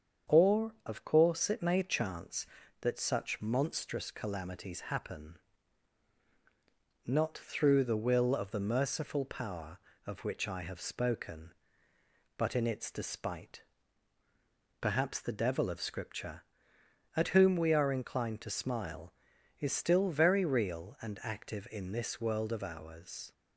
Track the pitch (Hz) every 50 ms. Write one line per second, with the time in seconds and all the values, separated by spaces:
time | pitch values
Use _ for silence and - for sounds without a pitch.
0 | _ _ _ _ _ - 151 160 180 196 208 220 220 220 - _ _ - 107 -
1 | _ - - 156 165 170 160 - - - 214 - 170 170 180 190 180 - - -
2 | 123 95 90 85 - - - - - - - - - - _ _ - 120 - -
3 | - - 131 117 - - - - 110 110 117 131 147 165 - - - - - 107
4 | - - - - - 107 98 98 90 92 92 - - 98 87 - - - 143 131
5 | - - 92 76 76 78 80 - _ _ _ _ _ _ _ _ _ _ _ _
6 | _ _ _ _ _ _ _ _ _ _ _ _ _ _ _ _ _ _ _ _
7 | _ 120 127 151 160 156 - - - - - - 156 143 139 139 131 120 110 107
8 | 110 123 123 123 123 123 131 117 104 98 - 104 98 101 117 127 139 131 - -
9 | - - - 143 135 - - - 123 104 92 85 78 76 85 - _ - _ _
10 | _ - 101 - - 107 95 - - 107 95 92 87 87 92 - - - - -
11 | 123 123 117 - - - 85 78 80 82 - _ _ _ _ _ _ _ _ _
12 | _ _ _ _ _ _ _ - 113 113 - 123 117 117 110 - - - _ -
13 | - - - - - 95 90 80 - - - - - _ _ _ _ _ _ _
14 | _ _ _ _ _ _ _ _ _ _ _ _ _ _ _ _ - 107 95 120
15 | 139 135 - - - - 107 101 113 123 135 - 127 92 87 - - - - 101
16 | 90 - - - - 85 78 82 _ _ _ _ _ _ _ _ _ _ _ _
17 | _ _ _ 160 170 - - 190 190 190 185 170 165 160 156 151 143 139 135 131
18 | 127 - - 131 117 113 110 104 - 113 - - - 131 123 113 98 82 78 78
19 | 82 87 _ _ _ _ _ _ _ _ _ _ 151 135 - - - - 175 185
20 | 202 190 151 135 160 175 196 202 185 156 135 123 107 92 85 82 85 101 127 _
21 | - 110 101 - - 117 107 - - - 113 101 98 - - 104 92 90 101 117
22 | 117 - - - 113 110 110 110 110 107 113 104 101 90 82 80 80 80 80 82
23 | 85 - - - - - _ _ _ _ _